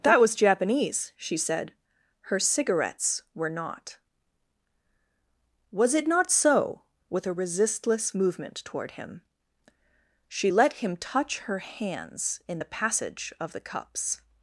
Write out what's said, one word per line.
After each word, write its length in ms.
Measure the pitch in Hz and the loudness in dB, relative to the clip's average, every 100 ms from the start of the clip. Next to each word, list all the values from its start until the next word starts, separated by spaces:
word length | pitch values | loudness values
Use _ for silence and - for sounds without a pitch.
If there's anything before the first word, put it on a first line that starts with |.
That 160 | - 330 | 6 6
was 140 | 220 | 6
Japanese, 800 | - 202 190 190 269 208 - - | 6 4 4 2 0 0 -2 -6
she 220 | _ - 160 | _ -6 -4
said, 360 | - 165 - _ _ _ _ _ | -2 -4 -6 _ _ _ _ _
her 180 | - 190 | -4 0
cigarettes 800 | - - 285 175 107 - - - _ | 2 0 2 0 0 -2 -4 -4 _
were 160 | - 160 | -6 -4
not. 460 | 165 160 - - - _ _ _ _ _ _ _ _ _ _ _ _ _ _ _ _ _ | -4 -8 -10 -16 -20 _ _ _ _ _ _ _ _ _ _ _ _ _ _ _ _ _
Was 220 | 185 240 | 0 2
it 140 | 302 302 | 4 4
not 240 | 339 359 | 2 4
so? 500 | - 302 254 - - _ _ _ | 4 6 6 4 -6 _ _ _
with 180 | 180 185 | -4 -2
a 60 | |
resistless 840 | 175 180 175 220 - 233 220 - | -4 -2 2 2 2 0 0 0
movement 460 | 190 190 175 - - | 2 0 0 -10 -12
toward 280 | - 143 - | -8 -6 -6
him. 300 | - 104 170 _ _ _ _ _ _ _ _ _ _ _ | -10 -12 -14 _ _ _ _ _ _ _ _ _ _ _
She 200 | - 202 | -2 2
let 280 | 190 - | 4 4
him 200 | - 214 | 2 -6
touch 440 | 175 - 262 277 - | -6 -4 -2 -2 -8
her 180 | - 190 | -6 -8
hands 800 | - - 202 147 82 - - - - | -8 -10 -8 -8 -12 -8 -8 -8 -10
in 120 | 170 | -10
the 80 | |
passage 680 | - - 220 - 90 - - - | -8 -4 -2 -2 -6 -10 -14 -10
of 160 | 165 | -10
the 80 | - | -10
cups. 640 | - - - - - - _ _ | -10 -10 -8 -8 -6 -8 _ _